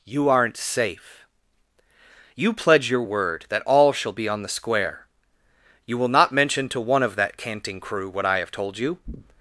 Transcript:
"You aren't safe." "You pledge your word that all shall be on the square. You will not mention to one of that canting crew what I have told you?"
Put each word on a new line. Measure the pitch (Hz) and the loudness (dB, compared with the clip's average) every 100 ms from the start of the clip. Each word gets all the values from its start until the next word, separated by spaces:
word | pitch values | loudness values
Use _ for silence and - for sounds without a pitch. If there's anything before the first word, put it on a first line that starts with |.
"You | - 135 143 | -6 0 4
aren't | 127 117 - | 4 2 -2
safe." | - 127 110 82 - - _ _ _ _ _ _ _ _ _ - _ | -6 -2 -2 -4 -20 -20 _ _ _ _ _ _ _ _ _ -20 _
"You | - 196 | -4 -2
pledge | 226 - 156 120 | 0 4 4 4
your | 127 | -2
word | 113 104 90 80 - | 0 -2 -2 -4 -6
that | 104 | -6
all | - 139 143 | 4 6 6
shall | - - | 4 -6
be | 101 107 | -4 -4
on | 104 | -4
the | 98 | -6
square. | - - 110 90 76 _ _ _ _ _ _ _ _ | -8 -2 0 -2 -6 _ _ _ _ _ _ _ _
You | - 120 | -8 -2
will | 123 | 2
not | 139 170 | 4 4
mention | 135 143 - 135 | 2 0 -2 -4
to | 131 | -6
one | 113 135 | 0 0
of | 123 | 0
that | 98 101 - | 0 -4 -4
canting | 117 107 104 95 | -12 -10 -10 -12
crew | - 104 95 | -8 -8 -6
what | 95 | -4
I | 98 95 | 0 -2
have | 87 | -4
told | - 101 98 | -8 -8 -4
you?" | 131 180 - - - _ | -6 -6 -14 -16 -20 _